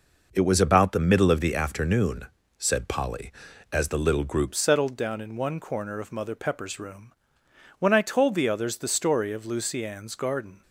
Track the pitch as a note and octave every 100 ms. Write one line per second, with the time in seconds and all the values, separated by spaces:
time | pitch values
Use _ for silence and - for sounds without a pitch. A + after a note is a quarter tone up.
0 | _ _ _ - F2+ F#2+ F2 F#2+ G2 -
1 | E2 F#2+ F#2 E2 E2 C2 D#2 - D#2 A2+
2 | F2+ - - _ _ _ - B1+ A#1+ -
3 | C2 A1+ - - - - _ D2+ C#2+ D2+
4 | D#2 D2 C#2+ D#2+ C#2 - - D3 C#3 B2
5 | A2+ A2 G#2+ A2+ C3+ D#3+ - A2 G#2 G#2
6 | G#2 A2+ G#2+ A2+ - - F#2+ - G2+ G2
7 | A2 _ _ _ _ _ - _ F#3+ G#3+
8 | G#3 B3 C4+ F3+ B2 G#2 A#2 - B2+ -
9 | E3 C#3 G#2 G#2+ A2 A#2 A2 C3 G#2+ G2+
10 | A2 - B2+ C#3 G#2 G2 _